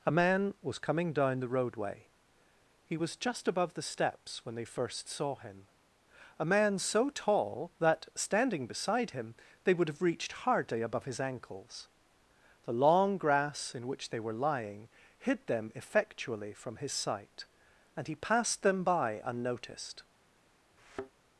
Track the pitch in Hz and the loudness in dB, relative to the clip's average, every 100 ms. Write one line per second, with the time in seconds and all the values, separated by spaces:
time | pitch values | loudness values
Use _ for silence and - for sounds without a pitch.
0 | - 156 180 190 196 - 147 - - 151 | 4 4 4 4 0 -2 -8 -4 -2 0
1 | 175 147 135 131 127 131 123 113 101 - | 0 2 2 2 0 0 0 -2 -8 -8
2 | - _ _ _ _ _ _ _ _ 160 | -16 _ _ _ _ _ _ _ _ -4
3 | 165 - 247 233 - 185 175 - - - | -4 -2 -4 -2 -2 0 0 -2 -10 0
4 | 160 - - - - 117 113 - 120 - | 0 0 -14 -12 -8 -8 -6 -4 -4 -4
5 | - - 147 131 113 98 95 _ _ _ | -10 -4 -4 -4 -12 -16 -20 _ _ _
6 | _ - - - 160 202 214 196 - 208 | _ -20 -20 -4 2 4 4 2 2 2
7 | 277 - - 202 104 107 170 _ 160 156 | 2 0 2 2 2 -4 -10 _ 4 4
8 | - - - 202 262 170 117 104 - 233 | -2 -8 0 2 2 0 -4 -4 0 0
9 | 233 131 113 117 - - - 175 160 151 | 0 -6 -8 -12 -20 -2 2 4 2 2
10 | 180 165 - - 254 214 131 117 113 117 | 0 0 -6 -4 2 2 2 -2 0 -2
11 | 135 117 135 123 - 98 98 - - _ | -4 -4 -4 -4 -10 -14 -14 -18 -18 _
12 | _ _ _ _ _ _ - 120 143 180 | _ _ _ _ _ _ -4 4 6 8
13 | 196 190 156 143 147 139 - 123 123 135 | 4 2 4 4 2 -4 -10 -8 -6 -8
14 | - 120 110 110 147 139 107 101 117 - | -6 -4 -4 -2 0 0 -4 -10 -16 -20
15 | - _ 233 269 - 117 110 127 - 214 | -20 _ -4 -2 0 -2 -2 -10 0 0
16 | 202 - - 107 104 101 127 110 143 - | 0 -8 -6 -6 -6 -10 -12 -8 -6 -4
17 | - 107 104 - - _ _ _ _ - | -4 -4 -6 -20 -20 _ _ _ _ -10
18 | 147 156 - 226 226 - 202 190 180 170 | -8 -8 2 2 2 2 2 4 2 2
19 | 123 107 127 120 123 120 - - - - | 2 0 -4 -2 -2 -4 -8 -14 -14 -14
20 | - _ _ _ _ _ _ _ - - | -20 _ _ _ _ _ _ _ -14 -12
21 | 392 _ _ | -12 _ _